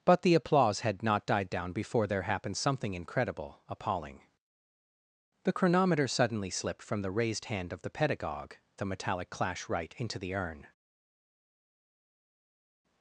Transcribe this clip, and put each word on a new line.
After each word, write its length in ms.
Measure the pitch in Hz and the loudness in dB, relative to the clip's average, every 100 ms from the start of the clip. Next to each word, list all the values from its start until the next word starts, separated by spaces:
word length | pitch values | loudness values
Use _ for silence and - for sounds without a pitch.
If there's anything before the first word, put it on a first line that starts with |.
But 200 | - 180 | 6 6
the 100 | 185 | 8
applause 460 | 165 - 147 113 101 | 6 6 6 6 4
had 240 | 117 98 | -2 0
not 220 | 113 104 | 2 2
died 240 | - 107 92 | 2 0 0
down 240 | 95 90 | -4 -4
before 340 | 90 104 120 104 | -4 0 0 2
there 160 | 101 | 0
happened 340 | 92 95 107 95 | 0 -2 -4 -2
something 360 | 143 135 107 | 0 0 -4
incredible, 680 | 90 85 - 110 82 73 - - | -6 -4 -2 -2 -4 -10 -14 -14
appalling. 540 | - - 92 73 67 _ _ _ _ _ _ _ _ _ _ _ _ | -8 -4 -4 -6 -14 _ _ _ _ _ _ _ _ _ _ _ _
The 100 | - | -4
chronometer 540 | - 185 180 190 151 131 | 2 2 4 4 2 0
suddenly 420 | - 120 113 95 | 2 0 0 -4
slipped 320 | - 101 - | -4 -6 -6
from 200 | - 107 | -6 -4
the 100 | 95 | -2
raised 340 | 98 117 104 | -2 -2 -4
hand 260 | - 107 90 | -6 -6 -6
of 100 | 90 | -8
the 80 | 101 | -10
pedagogue, 680 | - 151 107 82 73 69 - _ - | -2 -2 -2 -4 -6 -10 -18 _ -8
a 60 | 98 | -6
metallic 440 | 95 - 92 90 | -4 -4 -4 -6
clash 380 | - 101 90 - | -4 -4 -4 -4
right 260 | 92 82 - | -4 -6 -8
into 200 | 117 104 | -8 -6
the 160 | 90 | -4
urn. 320 | 95 87 76 - _ _ _ _ _ _ _ _ _ _ _ _ _ _ _ _ _ _ _ _ _ _ _ | -4 -4 -8 -18 _ _ _ _ _ _ _ _ _ _ _ _ _ _ _ _ _ _ _ _ _ _ _